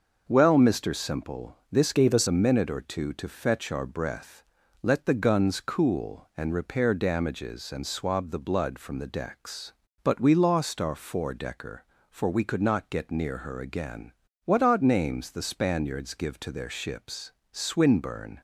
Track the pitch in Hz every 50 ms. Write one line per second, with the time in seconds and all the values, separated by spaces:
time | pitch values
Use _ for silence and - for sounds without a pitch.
0 | _ _ _ _ _ - 110 131 147 165 160 143 127 117 101 - - 90 73 -
1 | - - 76 67 - - 67 64 62 58 - _ _ _ - 123 151 - - 143
2 | 131 123 117 113 - 98 87 87 101 127 131 117 87 73 76 65 - - - 85
3 | 76 73 71 - - 87 - - - 123 113 - - - 78 69 69 65 - 82
4 | 80 76 58 - - - - - _ _ _ _ _ _ _ _ - 101 135 -
5 | _ - 143 110 92 117 107 101 98 98 92 - _ - - - 165 127 92 67
6 | 55 52 52 - - _ _ - 80 80 82 87 85 - - 127 123 120 104 85
7 | 101 92 85 85 85 78 69 - - 58 57 62 - - 71 67 69 - - -
8 | - 92 92 95 92 82 85 80 67 87 92 95 78 67 67 - - - 71 65
9 | 71 65 - 85 64 - - _ _ - - - - - _ _ _ _ _ _
10 | _ 131 - - 110 143 156 170 175 175 175 165 143 - - - 95 78 76 -
11 | - - - 92 82 69 64 60 67 62 60 _ - 57 55 - _ _ _ _
12 | _ _ _ - 110 92 85 113 104 - - 92 98 113 107 101 - _ - 82
13 | 76 - 82 80 82 73 65 64 - 71 65 64 65 67 - 87 80 65 58 57
14 | 55 60 _ _ _ _ _ _ _ - 190 247 262 240 240 208 135 131 123 98
15 | 80 69 64 62 - - _ 87 - - - _ - 92 87 80 76 69 67 69
16 | 69 - - - 87 76 65 - - - 67 71 62 60 - - - - 62 55
17 | _ - - - - - _ _ _ _ _ - - - - 165 160 143 120 82
18 | - 65 58 55 53 53 - -